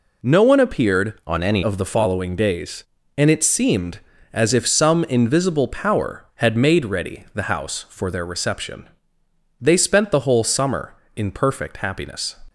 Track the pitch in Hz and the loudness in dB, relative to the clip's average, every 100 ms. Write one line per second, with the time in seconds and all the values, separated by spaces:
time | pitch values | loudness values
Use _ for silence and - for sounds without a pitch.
0 | _ _ 117 170 233 269 254 - 110 92 | _ _ 2 6 6 6 4 2 2 2
1 | 104 - - 82 90 107 104 95 95 113 | 0 -6 -4 -2 2 2 0 -2 -2 0
2 | 95 92 92 92 107 87 - - _ _ | 0 0 -4 -2 0 -2 -8 -14 _ _
3 | _ - 147 156 - - 254 120 87 - | _ 2 2 4 0 0 0 0 -2 -10
4 | _ _ _ - 113 120 - - 156 165 | _ _ _ -2 2 2 0 0 2 2
5 | - 123 117 156 185 151 127 - 202 185 | 2 2 2 2 0 0 -2 -4 -2 -2
6 | 67 - _ - 117 110 139 170 117 95 | -2 -10 _ -2 0 2 4 2 0 -6
7 | 82 80 - 107 95 82 71 - - - | -6 -12 -10 -8 -4 -4 -6 -10 -12 -8
8 | 95 90 87 87 117 98 - - - _ | -6 -4 -6 -6 -6 -6 -10 -14 -18 _
9 | _ _ _ _ _ _ 120 180 - 196 | _ _ _ _ _ _ 2 2 4 2
10 | 214 143 131 117 110 - 135 92 - - | 2 0 2 2 2 -2 -2 -4 -8 -18
11 | _ - 101 - 135 - 76 - 98 92 | _ -6 -6 -2 -2 -2 -10 -8 -8 -8
12 | 69 - - - - | -10 -8 -10 -10 -20